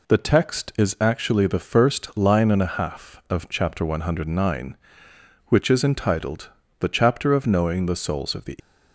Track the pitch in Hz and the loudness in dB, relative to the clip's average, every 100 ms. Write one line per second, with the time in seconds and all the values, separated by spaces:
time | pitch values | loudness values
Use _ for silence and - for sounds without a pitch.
0 | _ 110 - 151 175 - - - 101 - | _ 0 4 2 2 -8 -8 -2 0 2
1 | 110 113 - 110 98 90 - 117 131 - | -2 -2 0 2 2 0 0 2 2 0
2 | - - 98 107 110 98 92 - 85 - | -8 -2 2 4 4 2 0 -4 -8 -10
3 | - - _ 90 - - 85 - 82 78 | -20 -20 _ -6 -6 -4 -4 -2 -4 -4
4 | 82 85 78 87 95 69 65 - _ - | -4 -4 -2 -2 -2 -4 -8 -14 _ -20
5 | - - _ _ _ 101 - 127 139 143 | -20 -20 _ _ _ 2 4 2 2 0
6 | - 80 69 - - _ _ _ 90 - | -2 -2 -4 -10 -16 _ _ _ -4 2
7 | 120 - 147 143 131 92 85 90 87 87 | 2 2 0 0 2 2 2 -2 -2 -4
8 | - 73 67 - - - _ _ _ | -4 -6 -6 -8 -10 -16 _ _ _